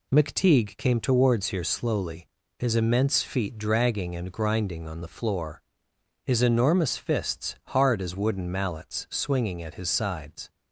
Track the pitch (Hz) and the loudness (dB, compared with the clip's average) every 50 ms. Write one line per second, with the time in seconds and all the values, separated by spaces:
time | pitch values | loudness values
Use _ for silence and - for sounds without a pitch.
0 | _ _ 135 147 147 - - - - 190 151 127 107 104 - - - 135 123 117 | _ _ 4 4 4 4 -2 2 4 6 6 6 4 0 -8 -2 0 0 0 2
1 | - - 131 127 131 135 123 107 98 - - 92 85 - - - - 120 110 104 | 2 2 4 4 4 4 2 2 -2 -4 -4 -4 -2 -4 -4 -2 -2 0 0 0
2 | 92 82 82 87 - _ _ _ _ _ _ _ 123 120 110 117 113 113 120 123 | -2 -4 -6 -10 -14 _ _ _ _ _ _ _ -2 0 2 2 2 4 4 4
3 | 135 143 - - - - - 131 104 107 120 107 107 107 110 113 123 123 110 104 | 2 2 0 -2 -4 -2 -2 -2 -2 -2 -4 -6 -2 0 2 2 2 0 0 -2
4 | 90 87 87 87 90 92 - - 107 107 110 113 107 95 87 82 82 80 80 82 | -4 -4 -4 -4 -6 -6 -4 -2 0 0 0 0 0 -2 -4 -6 -6 -8 -6 -8
5 | 82 - - - 120 113 101 90 82 78 76 - _ _ _ _ _ _ _ _ | -8 -10 -8 -4 -2 -2 0 -2 -4 -6 -8 -12 _ _ _ _ _ _ _ _
6 | _ _ _ _ _ - 123 110 123 120 117 117 120 139 175 190 160 - - - | _ _ _ _ _ -2 2 4 4 4 4 4 4 4 4 2 2 0 -4 -6
7 | - - 151 104 - - - - - - - _ _ - - 131 139 135 117 92 | -2 -2 -2 -2 -2 -4 -8 -8 -10 -12 -12 _ _ -2 2 2 4 4 2 0
8 | 95 85 87 95 101 110 101 95 90 87 90 95 98 92 82 78 78 _ - - | -2 -6 -2 0 0 0 0 0 -4 -2 -2 -2 -2 -2 -4 -6 -10 _ -10 -12
9 | - _ - - - - 139 131 120 101 90 85 82 80 - - 92 - - - | -10 _ -8 -6 -2 0 0 0 0 -2 -2 -4 -6 -8 -8 -6 -6 -4 -2 -2
10 | 113 98 90 80 76 76 _ - - - _ _ _ _ | -2 -2 -4 -6 -8 -12 _ -16 -16 -16 _ _ _ _